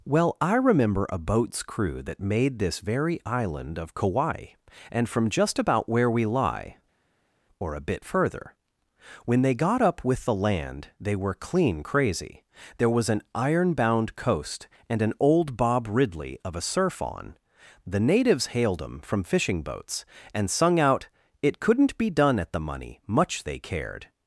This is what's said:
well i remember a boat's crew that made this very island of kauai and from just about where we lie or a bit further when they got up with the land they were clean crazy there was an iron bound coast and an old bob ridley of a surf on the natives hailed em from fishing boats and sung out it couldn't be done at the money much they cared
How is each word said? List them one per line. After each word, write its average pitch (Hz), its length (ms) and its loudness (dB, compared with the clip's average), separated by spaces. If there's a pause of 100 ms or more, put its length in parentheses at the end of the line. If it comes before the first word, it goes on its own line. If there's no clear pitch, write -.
well 160 380 2
i 180 140 2
remember 139 540 4
a 92 100 -4
boat's 104 420 0
crew 73 420 -4
that 69 160 -8
made 113 380 0
this 95 220 0
very 139 460 -2
island 85 520 -4
of 82 160 -10
kauai 113 600 -2 (360)
and 117 200 -2
from 113 180 2
just 196 300 0
about 143 320 0
where 120 200 2
we 117 140 2
lie 104 540 -2 (800)
or 78 160 -6
a 71 60 -8
bit 87 220 -6
further - 520 -4 (680)
when 123 200 4
they 131 100 2
got 190 280 0
up 185 220 2
with 127 220 0
the 120 80 2
land 82 540 -2 (120)
they 104 160 -2
were 95 200 -2
clean 113 480 0
crazy - 600 -4 (340)
there 117 120 4
was 117 180 2
an 107 140 0 (140)
iron 160 380 0
bound 113 420 0
coast - 520 -4 (220)
and 113 100 -2
an 110 200 0
old 147 360 2
bob 120 320 0
ridley 85 560 -2
of 87 120 -8
a 82 60 -4
surf - 420 -2
on 50 340 -12 (480)
the 98 140 -2
natives 185 480 4
hailed 104 340 0
em 67 200 -12
from 101 200 -2
fishing 95 400 -2
boats 65 440 -10 (280)
and 101 160 0
sung 170 300 4
out 135 280 2 (320)
it - 200 0
couldn't 254 380 4
be 220 120 0
done 143 300 2
at 82 120 -6
the 85 80 -2
money 67 460 -8
much 135 380 0
they 71 160 -8
cared 55 480 -8 (180)